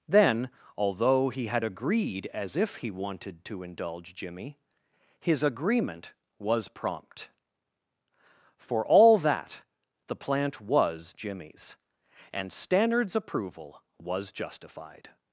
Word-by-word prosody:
Then, 130 Hz, -, +6 dB, 0.3 s
although 130 Hz, +7 st, +3 dB
he 125 Hz, -2 st, -5 dB
had 115 Hz, 0 st, 0 dB
agreed 110 Hz, -, -1 dB
as 100 Hz, +8 st, -6 dB
if 210 Hz, +4 st, 0 dB
he 115 Hz, -, -5 dB
wanted 95 Hz, -2 st, -8 dB
to 95 Hz, -5 st, -8 dB
indulge 85 Hz, 0 st, -9 dB
Jimmy, 95 Hz, +11 st, -10 dB, 0.6 s
his 155 Hz, -4 st, +1 dB
agreement 145 Hz, -, 0 dB, 0.2 s
was 110 Hz, 0 st, 0 dB
prompt. -, -, -7 dB, 1.3 s
For 110 Hz, -2 st, -2 dB
all 225 Hz, 0 st, +10 dB
that, 150 Hz, -5 st, -1 dB, 0.4 s
the -, -, -5 dB
plant 140 Hz, -2 st, -2 dB
was 85 Hz, -4 st, +1 dB
Jimmy's 95 Hz, -7 st, -10 dB, 0.6 s
and 95 Hz, -1 st, -5 dB
Stannard's 225 Hz, +2 st, +2 dB
approval 85 Hz, -, -5 dB, 0.2 s
was 95 Hz, +2 st, -5 dB
justified. -, -, -11 dB
110 Hz, 110 wpm, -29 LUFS, 95-145 Hz, 1.3 s, all